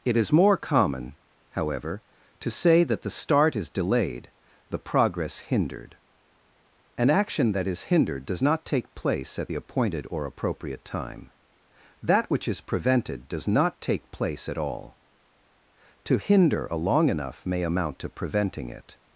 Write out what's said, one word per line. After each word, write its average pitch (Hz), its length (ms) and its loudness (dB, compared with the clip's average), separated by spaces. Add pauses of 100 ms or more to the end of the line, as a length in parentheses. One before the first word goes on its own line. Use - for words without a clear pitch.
It 113 140 2
is 110 140 2
more 185 260 6
common, 73 580 0 (360)
however, 76 500 -4 (380)
to 123 120 -4
say 170 320 4
that 123 200 -2
the 101 80 -4
start 151 440 2
is 92 140 -2
delayed, 90 600 -2 (380)
the - 100 -4
progress 92 600 0
hindered. 65 580 -4 (1000)
An 120 120 4
action 151 420 2
that 92 160 0
is 90 220 -6
hindered 80 360 2
does 90 160 -2
not 147 240 0
take - 300 -4
place 92 420 -4
at 82 140 -6
the 80 80 -6
appointed 82 560 -2
or 78 140 -4
appropriate 73 600 -6
time; 57 460 -8 (720)
that 202 260 0
which - 180 -2
is 107 140 -4
prevented 87 680 -2
does 82 200 -4
not 143 340 0
take - 300 -4
place 82 380 -4
at 80 100 -6
all; 57 400 -8 (1040)
to 127 140 2
hinder 135 480 4
a 82 100 -4
long 120 320 2
enough 73 380 -4
may 90 160 0
amount 85 340 -2
to - 140 -8
preventing 87 580 -4
it. 53 300 -16 (160)